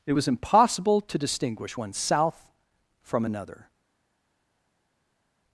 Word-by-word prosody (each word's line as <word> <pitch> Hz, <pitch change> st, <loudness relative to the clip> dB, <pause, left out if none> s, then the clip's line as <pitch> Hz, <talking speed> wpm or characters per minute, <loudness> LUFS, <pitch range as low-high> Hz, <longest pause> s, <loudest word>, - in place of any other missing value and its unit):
It 145 Hz, -, -1 dB
was 145 Hz, -1 st, +1 dB
impossible 210 Hz, -, +4 dB
to 205 Hz, -, -5 dB
distinguish 135 Hz, -5 st, -4 dB
one 110 Hz, -6 st, -9 dB
south 160 Hz, +9 st, 0 dB, 0.6 s
from 115 Hz, -2 st, -3 dB
another. 105 Hz, -5 st, -9 dB
145 Hz, 100 wpm, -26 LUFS, 115-185 Hz, 0.6 s, impossible